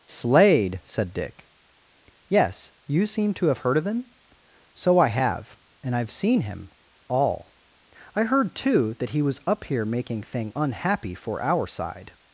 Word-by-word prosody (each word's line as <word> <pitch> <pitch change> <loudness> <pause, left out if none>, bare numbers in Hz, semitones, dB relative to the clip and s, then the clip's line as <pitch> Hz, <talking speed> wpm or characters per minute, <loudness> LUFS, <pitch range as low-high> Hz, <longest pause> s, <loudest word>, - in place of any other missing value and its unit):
"Slade!" 120 - +5
said 100 -5 -3
Dick. - - -8 0.8
"Yes, - - +2 0.2
you 160 +8 +2
seem 210 -1 0
to 175 - 0
have - - +2
heard 130 0 +1
of 155 - 0
him?" 235 +4 -3 0.7
"So 180 -1 +3
I 165 - +7
have, 130 +2 -2 0.3
and 125 -2 -3
I've 120 -2 -2
seen 235 +5 +2
him, 100 -2 -10 0.4
all. - - 0 0.6
I 215 - +3
heard, 260 -3 +1
too, 125 - +2
that 125 0 -5
he 150 - 0
was 140 -3 -1
up 210 +2 0
here 120 -7 -2
making 115 -1 -4
thing 110 -3 -6
unhappy 150 - -2
for - - -7
our - - +1
side. - - -8
135 Hz, 160 wpm, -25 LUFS, -, 0.8 s, I